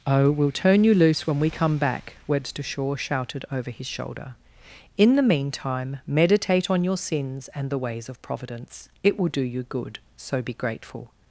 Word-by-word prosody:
"Oh, 135 +1 +5
we'll 145 -1 +1
turn 190 +8 +5
you 220 0 +7
loose 160 -4 +4
when 150 -2 0
we 155 +1 +2
come 155 -1 +1
back," 145 -3 -3
Webster 140 -1 -3
Shaw 140 +1 -3
shouted 130 -1 -4
over 130 -2 -4
his 125 +2 -11
shoulder. 130 0 -8 0.6
"In 220 +6 +7
the 280 - +5
meantime 140 - -1
meditate 185 +4 +3
on 180 -1 +2
your 190 +1 0
sins 135 -7 -5
and 140 -1 -5
the 140 - -2
ways 120 -2 -6
of 130 - -13
Providence. 125 -1 -10
It 200 +1 +3
will 175 -3 +1
do 140 - -2
you 125 0 -4
good, 125 -1 -8 0.2
so 135 -2 -4
be 125 0 -7
grateful." 115 -1 -8
140 Hz, 185 wpm, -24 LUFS, 130-165 Hz, 0.6 s, you